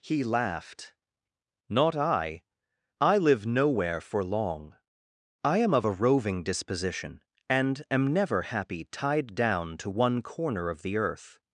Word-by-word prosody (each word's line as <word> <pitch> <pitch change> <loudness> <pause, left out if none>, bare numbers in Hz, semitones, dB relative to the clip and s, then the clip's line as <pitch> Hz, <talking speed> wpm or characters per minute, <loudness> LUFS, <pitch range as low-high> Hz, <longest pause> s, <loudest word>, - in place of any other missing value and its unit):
He 155 -3 -1
laughed. 115 -8 -3 0.8
"Not 155 +9 +3
I! 80 - 0 0.6
I 200 - +6
live 145 - +4
nowhere 115 - +1
for 100 - -2
long. 90 -6 -4 0.7
I 205 - +3
am 230 -3 +3
of 120 -4 +4
a 110 - +3
roving 105 -3 +2
disposition, 95 0 -4 0.3
and 135 +2 +2
am 135 +1 +3
never 200 +2 +1
happy 95 -4 -5
tied 140 -6 -2
down 90 -9 0
to 100 - -7
one 120 +4 +1
corner 115 - -4
of 80 -3 -7
the 95 +3 -3
earth. 110 - -4
115 Hz, 140 wpm, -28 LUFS, 90-135 Hz, 0.8 s, I